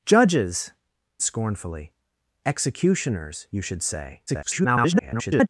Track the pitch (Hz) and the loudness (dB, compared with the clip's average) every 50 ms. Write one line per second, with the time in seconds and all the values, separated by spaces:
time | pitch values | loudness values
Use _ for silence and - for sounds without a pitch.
0 | _ - 202 226 254 185 175 139 98 87 87 - - - _ _ _ _ _ _ | _ 6 6 6 6 6 4 2 0 0 -4 -8 -8 -10 _ _ _ _ _ _
1 | _ _ _ _ - - - 113 113 107 104 - - 87 82 78 76 - _ _ | _ _ _ _ -6 -6 -4 -4 -4 -4 -4 -6 -8 -10 -10 -10 -12 -16 _ _
2 | _ _ _ _ _ _ _ _ _ 139 143 - - 139 - - - 180 190 - | _ _ _ _ _ _ _ _ _ -4 -4 -2 -4 -4 -2 0 2 2 2 2
3 | - 143 107 85 76 76 76 - - _ - 101 92 - 95 85 - - - 78 | 0 -4 -4 -4 -6 -10 -12 -16 -14 _ -6 -6 -6 -6 -8 -6 -6 -6 -6 -8
4 | 71 67 69 - _ - 139 - 73 - - - 185 - 123 120 120 165 175 - | -10 -12 -16 -16 _ -6 -6 -6 -4 -6 -2 0 2 4 4 4 4 4 2 0
5 | - - - 113 - 98 156 123 - | 0 0 -6 -6 -2 0 2 4 4